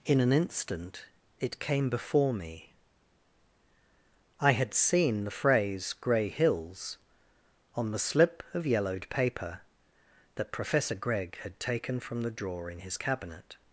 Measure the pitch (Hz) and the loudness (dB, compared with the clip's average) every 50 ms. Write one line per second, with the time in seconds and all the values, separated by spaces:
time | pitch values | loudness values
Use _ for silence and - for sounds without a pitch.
0 | _ - 143 131 123 123 135 151 175 - - - - - 98 80 87 95 - - | _ 4 4 6 6 6 6 4 2 0 -4 -8 -6 -4 -6 -6 -6 -10 -12 -16
1 | - - _ _ _ _ _ _ - 123 - _ - - 147 139 139 127 117 120 | -18 -20 _ _ _ _ _ _ -6 -6 -4 _ -2 -2 0 2 2 0 0 -2
2 | - - - 147 139 135 123 98 85 82 80 80 - - _ _ _ _ _ _ | -4 2 2 4 4 4 0 -2 -6 -8 -12 -14 -16 -20 _ _ _ _ _ _
3 | _ _ _ _ _ _ _ _ _ _ _ _ _ _ _ _ _ _ _ _ | _ _ _ _ _ _ _ _ _ _ _ _ _ _ _ _ _ _ _ _
4 | _ _ _ _ _ _ _ _ 151 139 127 104 131 107 - - - - - 180 | _ _ _ _ _ _ _ _ 4 4 6 4 0 0 2 0 2 4 4 4
5 | 175 135 107 104 101 104 - - - 139 131 117 104 101 98 95 92 - - _ | 4 4 2 0 -2 -4 -6 2 4 4 6 6 4 0 -4 -4 -6 -8 -10 _
6 | - 127 120 113 107 98 - - 160 160 104 82 80 85 95 - - - - _ | 0 2 2 2 2 0 0 2 2 2 2 0 -4 -10 -12 -12 -12 -12 -12 _
7 | _ _ _ _ _ _ _ _ _ _ _ _ _ _ _ - 117 110 107 104 | _ _ _ _ _ _ _ _ _ _ _ _ _ _ _ -4 -2 -2 -2 -2
8 | - - - 143 170 170 - - - - - 175 165 147 117 104 101 95 95 95 | -4 0 6 6 6 6 4 -16 -18 -8 -6 -4 0 2 2 2 2 0 -4 -6
9 | - _ - - 127 123 - - - 85 85 - - _ _ _ _ _ _ _ | -6 _ -2 0 0 0 -2 -4 -8 -8 -10 -12 -16 _ _ _ _ _ _ _
10 | _ _ _ _ _ _ _ - 107 - - - 110 - - 151 135 - 113 101 | _ _ _ _ _ _ _ -8 -6 -6 -4 -6 -4 0 0 0 0 0 -6 -4
11 | - 123 117 101 92 87 - - - 95 90 _ - - 120 117 - - 127 123 | -2 -2 0 0 -2 -4 -8 -12 -12 -12 -10 _ -4 -4 -2 -2 -2 -4 -4 -4
12 | - - 123 120 117 117 113 - 107 95 90 87 87 87 85 85 92 95 - - | -4 -6 -4 -4 -4 -4 -4 -4 -6 -4 -4 -6 -6 -8 -10 -10 -10 -10 -10 -6
13 | - 139 131 123 - 87 82 82 - _ - _ _ _ | -2 -4 -2 -2 -4 -12 -12 -14 -16 _ -20 _ _ _